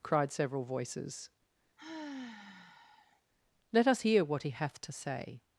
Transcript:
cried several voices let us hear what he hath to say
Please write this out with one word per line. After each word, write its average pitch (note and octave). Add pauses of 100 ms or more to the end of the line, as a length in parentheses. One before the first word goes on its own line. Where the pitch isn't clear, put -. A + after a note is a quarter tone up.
cried D3
several C3+
voices B2+ (2500)
let A#3
us B3+
hear A3
what D3
he D3
hath C#3
to -
say B2+ (180)